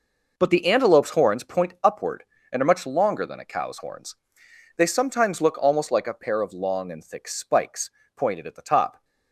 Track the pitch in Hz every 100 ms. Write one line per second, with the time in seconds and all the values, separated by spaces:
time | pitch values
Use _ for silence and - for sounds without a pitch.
0 | _ _ _ _ 180 175 170 240 240 151
1 | 131 165 123 110 - - 180 - 208 208
2 | 87 62 _ _ _ 123 143 185 135 139
3 | 208 147 80 67 65 87 64 - 69 -
4 | - - _ _ _ - _ - 170 -
5 | 269 240 220 165 156 - 139 151 151 113
6 | 117 110 - 110 98 90 95 95 92 80
7 | - - - - - 135 78 - - _
8 | _ _ 123 85 80 - - 143 85 _
9 | _ _ _